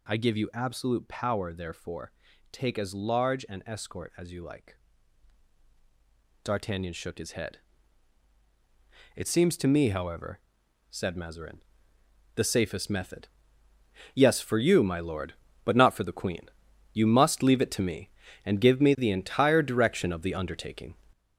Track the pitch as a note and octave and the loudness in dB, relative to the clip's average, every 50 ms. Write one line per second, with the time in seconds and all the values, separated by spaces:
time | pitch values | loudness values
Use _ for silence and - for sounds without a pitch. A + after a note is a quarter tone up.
0 | _ - G#2+ A2 A2+ A#2+ G#2+ G#2+ G#2+ - - A#2 B2 B2+ A#2+ - - B2+ A#2+ F#2+ | _ -2 -4 0 2 0 2 0 -2 -4 -4 -6 -6 -6 -6 -4 -2 -2 -2 -2
1 | - _ - - - B2 A#2+ G#2 F#2 E2+ E2 E2+ F2 E2 D#2+ - _ - E2+ D2+ | -4 _ -10 -6 -4 -2 -2 -2 -4 -6 -8 -10 -10 -10 -10 -12 _ -10 -10 -10
2 | A#1+ - _ _ _ _ _ _ _ _ - - C3+ B2 A#2+ A2 G#2 F#2 G2 G2 | -10 -14 _ _ _ _ _ _ _ _ -10 -4 -4 -4 -2 -4 -6 -6 -6 -6
3 | G2+ A2 A#2 A#2+ B2 C3 C3 C3+ C3 - G2 F#2 - A2+ A2 G#2 - - - F#2 | -4 -2 0 0 0 0 -2 -4 -8 -12 -14 -14 -10 -12 -12 -12 -12 -12 -12 -14
4 | - - _ - F2+ F2 F2+ F2 E2+ D2+ - - _ - - _ _ _ _ _ | -14 -14 _ -16 -14 -12 -12 -12 -12 -14 -14 -18 _ -20 -20 _ _ _ _ _
5 | _ _ _ _ _ _ _ _ _ _ _ _ _ _ _ _ _ _ _ _ | _ _ _ _ _ _ _ _ _ _ _ _ _ _ _ _ _ _ _ _
6 | _ _ _ _ _ _ _ _ _ - G2+ G2+ - - G2+ F#2+ F#2 F2+ E2+ - | _ _ _ _ _ _ _ _ _ -4 -4 -4 -2 -4 -4 -4 -4 -6 -8 -10
7 | - F2 E2+ - E2 - - - E2 - - _ _ _ _ _ _ _ _ _ | -10 -12 -10 -10 -14 -12 -10 -10 -10 -10 -12 _ _ _ _ _ _ _ _ _
8 | _ _ _ _ _ _ _ _ _ _ _ _ _ _ _ _ _ _ _ - | _ _ _ _ _ _ _ _ _ _ _ _ _ _ _ _ _ _ _ -20
9 | - _ _ - - - - E3+ F3 F3 D#3+ - - C3+ C#3 D3 C#3+ A2 F#2+ F#2 | -20 _ _ -10 -8 -2 2 2 2 2 2 2 2 4 4 4 4 2 2 0
10 | F2+ F2 E2+ E2+ - - - _ _ _ _ _ _ _ _ _ _ _ - - | -4 -4 -8 -8 -10 -12 -14 _ _ _ _ _ _ _ _ _ _ _ -10 -6
11 | - F#2+ E2+ F2+ E2+ E2 D#2+ E2+ D#2+ D2+ - E2 _ _ _ _ _ _ _ _ | -6 -4 -4 -6 -10 -10 -10 -12 -14 -14 -16 -20 _ _ _ _ _ _ _ _
12 | _ _ _ _ _ _ _ - G#2+ - - B2 A2 - - F#2+ - - G#2 F#2+ | _ _ _ _ _ _ _ -4 -2 0 2 0 0 0 -2 -10 -6 -4 -4 -6
13 | - - - - - _ _ _ _ _ _ _ _ _ _ _ _ _ _ - | -6 -8 -14 -18 -20 _ _ _ _ _ _ _ _ _ _ _ _ _ _ -20
14 | - - _ C3 C3+ A#2+ A2 - - - G#2+ A2 A#2+ E3 G3+ F3 A2 F#2 F2 E2+ | -20 -10 _ 6 6 6 6 2 -4 -2 -2 0 4 4 4 4 4 2 -2 -4
15 | E2+ E2+ D#2+ D2+ C#2 D#2 - _ _ _ _ _ _ A2+ A2 A#2+ B2+ A#2+ - - | -6 -6 -6 -8 -8 -10 -14 _ _ _ _ _ _ 2 6 6 6 6 6 0
16 | G2+ - - - - G2 E2+ - - - _ _ _ _ _ _ _ _ _ G#2+ | -8 -6 -6 -6 -6 -6 -6 -6 -12 -20 _ _ _ _ _ _ _ _ _ 2
17 | A2 A2 A2+ B2+ C#3+ D#3+ - - C3+ C3 C3 B2 G#2 - - - F#2+ F2+ D#2+ - | 4 4 6 6 6 4 2 2 4 4 4 4 2 -4 -2 -4 -4 -4 -4 -8
18 | - _ _ _ - - - - _ G2+ G#2 G2 A2+ B2 C3 C3 C#3+ C#3+ C#3+ C3 | -12 _ _ _ -20 -20 -20 -12 _ -2 0 6 6 6 6 8 6 4 6 4
19 | B2+ G#2+ F#2+ F#2+ F#2+ - - - C#3 D3 D#3+ D#3+ D3+ B2+ B2 A#2+ A#2 G#2+ - - | 2 0 0 0 -2 -4 0 2 2 4 4 2 2 2 2 2 2 2 2 -2
20 | - F2 E2+ E2 D#2+ F#2+ - F#2 F#2 E2 E2 - - - - - - - - _ | -4 -4 -4 -2 -4 -4 -4 -2 -4 -6 -6 -10 -10 -12 -12 -12 -14 -14 -16 _
21 | _ _ _ _ _ _ _ | _ _ _ _ _ _ _